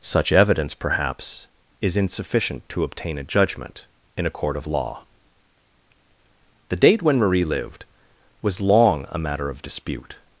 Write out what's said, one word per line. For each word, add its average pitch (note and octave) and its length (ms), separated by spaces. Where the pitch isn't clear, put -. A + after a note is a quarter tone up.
Such - 300
evidence, F#2 420
perhaps, - 720
is F#2 160
insufficient G2 720
to F2 140
obtain D#2 340
a C#2+ 60
judgment - 640
in F2 80
a D#2+ 60
Court D2 260
of D2 100
Law. C2 360
The - 60
date F#3 260
when D3+ 160
Marie F#2 260
lived C#2 420
was G2 180
long G2 520
a D#2+ 80
matter D2 300
of C#2 120
dispute. - 560